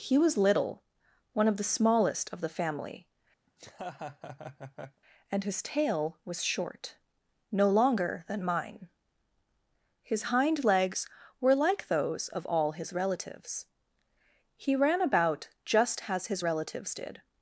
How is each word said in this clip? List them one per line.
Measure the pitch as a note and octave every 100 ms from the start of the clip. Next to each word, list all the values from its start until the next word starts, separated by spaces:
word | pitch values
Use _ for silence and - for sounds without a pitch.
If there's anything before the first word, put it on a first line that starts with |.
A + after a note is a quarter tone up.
He | - C4+
was | E4
little, | A3 G3 G3 G#2 - _ _ _ _ _
one | G#3+ G#3+
of | G3+
the | G3+
smallest | - A3 A3+ F3+ - -
of | F3
the | E3 -
family, | E3 D3 - - _ _ _ _ _ _ - - F3+ D3 D3+ C#3 - C#3 C#3+ - C#3 - C#3+ _ _ _ _
and | G3+
his | G3 F#3
tail | - D4 D4+ E3+ D#3 -
was | - E3+
short, | - - F3 - - - _ _ _ _ _
no | F#3+ G3+
longer | G3+ C4 A3 F3 E3+ -
than | G3+
mine. | F3+ E3+ - - F3+ _ _ _ _ _ _ _ _ _ _ _
His | _ G#3+ -
hind | B3 D4 D#4
legs | B3+ F#3+ F#3 F#3 - - - _
were | B3+
like | C4+ D#4 G4+ -
those | D#3+ D3 D#3+ -
of | F3+ -
all | E3 D3+
his | D#3 D#3+
relatives. | F3+ G3 F#3 - - - - - _ _ _ _ _ _ _ _ _
He | -
ran | C4+ C#4+ F4+
about | F4 F#3 E3+ D3 - _
just | - G#3+ A#3 - -
as | F#3 -
his | F#3+
relatives | E3+ D#3+ D#3 - -
did. | - - - _ _